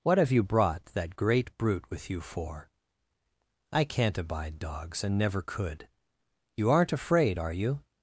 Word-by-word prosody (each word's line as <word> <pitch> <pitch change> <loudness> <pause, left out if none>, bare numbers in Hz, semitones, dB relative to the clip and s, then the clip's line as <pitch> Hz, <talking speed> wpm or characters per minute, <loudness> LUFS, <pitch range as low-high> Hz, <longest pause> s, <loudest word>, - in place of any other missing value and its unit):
What 175 +3 +5
have 165 -8 +5
you 125 -3 +6
brought 95 -4 +2
that 85 +1 -4
great 115 +5 +2
brute 105 -5 0
with - - -9
you 90 -3 -4
for? 80 -3 -9 1.0
I 155 +1 +3
can't 120 -7 0
abide 80 -3 -6
dogs, 80 +4 -7
and 100 0 0
never 100 -2 +1
could. 90 -5 -7 0.7
You 110 +2 +2
aren't 165 +2 +5
afraid, 155 - +3
are 80 -1 -4
you 125 +11 -2
100 Hz, 165 wpm, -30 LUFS, 85-125 Hz, 1.0 s, you